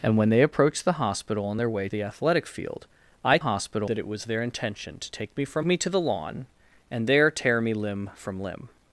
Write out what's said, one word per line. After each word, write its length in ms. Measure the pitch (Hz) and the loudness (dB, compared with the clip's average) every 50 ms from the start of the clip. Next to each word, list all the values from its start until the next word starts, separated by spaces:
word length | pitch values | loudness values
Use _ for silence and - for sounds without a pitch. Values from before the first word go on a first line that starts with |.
| - | 4
And 140 | 110 110 | 4 4
when 120 | 110 107 110 | 6 6 6
they 120 | 110 117 | 6 6
approached 440 | 139 156 - - 139 156 - - - | 6 4 4 4 2 2 2 0 -2
the 80 | 180 175 | -2 0
hospital 520 | 165 131 104 98 - - - 110 104 101 | 0 0 -2 -2 -4 -4 -4 -4 -2 -2
on 140 | 101 104 | -4 -2
their 120 | 110 120 117 | -2 -2 -2
way 180 | 110 101 98 98 | -2 -2 -4 -4
the 120 | - 104 | -4 -6
Athletic 440 | 104 101 - - 139 156 170 156 - | -6 -6 -6 -2 0 2 2 0 -2
Field, 400 | - - - - - - - - _ _ _ _ _ _ _ - | -4 -10 -10 -8 -8 -10 -12 -14 _ _ _ _ _ _ _ 2
I 140 | 123 139 165 | 2 2 4
hospital 520 | 160 131 104 98 - - - 107 104 | 4 0 -2 -2 -4 -4 -4 -4 -2
that 120 | 101 113 104 | -2 -2 -4
it 80 | 80 | -4
was 180 | 101 107 101 - | -6 -8 -8 -6
their 180 | 113 113 110 120 | -4 -4 -2 -2
intention 560 | 123 - - - 110 98 - - - 73 - | -4 -4 -4 -6 -6 -6 -8 -12 -14 -12 -12
to 120 | - - | -14 -14
take 240 | - - 107 - _ | -8 -10 -10 -8 _
me 80 | - 139 | -6 -6
from 200 | - - 156 156 | -4 -4 -2 0
me 120 | 175 185 - | 0 0 0
to 100 | - 185 | 0 -2
the 120 | 185 190 | 0 0
lawn, 460 | 170 139 101 95 78 - - - 131 _ _ _ _ _ _ _ _ _ | 0 0 -2 -2 -4 -8 -10 -10 -12 _ _ _ _ _ _ _ _ _
and 160 | 127 120 113 | -4 -2 2
there 240 | 117 139 147 151 156 | 6 6 8 6 6
tear 300 | - - - 127 117 117 | 4 2 2 4 4 4
me 120 | 113 113 | 2 0
limb 380 | 110 107 104 104 101 101 101 98 - | 0 -2 -2 -4 -4 -6 -8 -8 -12
from 260 | - - 104 98 95 | -12 -10 -8 -8 -6
limb. 280 | 98 92 85 - - - _ _ _ _ | -6 -8 -8 -10 -16 -20 _ _ _ _